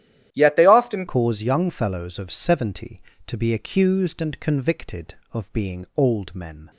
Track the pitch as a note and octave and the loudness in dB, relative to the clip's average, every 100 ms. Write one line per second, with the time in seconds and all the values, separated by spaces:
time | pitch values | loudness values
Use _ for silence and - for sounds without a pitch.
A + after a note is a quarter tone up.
0 | _ _ _ - D3 D3 F3 A3+ A#3 G3 | _ _ _ 4 4 8 8 8 6 -8
1 | F3+ B2+ A#2 G#2 A2 C#3 F3+ - G#2+ F2+ | -2 0 0 -2 -2 0 -2 -2 -4 -4
2 | F2 - F#2 - - D#3 A2 - - - | -8 -10 -8 -2 0 0 0 -6 -12 -16
3 | - _ - A2 A#2 A2+ - G3 F#3+ F#3+ | -20 _ -10 -4 -2 -2 -2 0 2 2
4 | F3+ - D#3 D3 - C#3+ C3 D#3+ - F#2+ | -2 -2 -6 -4 -2 0 0 -4 -8 -10
5 | E2 - _ A#2 - A2+ G2 F2+ F#2 - | -12 -18 _ -8 -4 -4 -4 -8 -6 0
6 | C3+ A2 F#2+ F#2 E2+ D2+ D#2 | 2 0 -4 -10 -12 -14 -20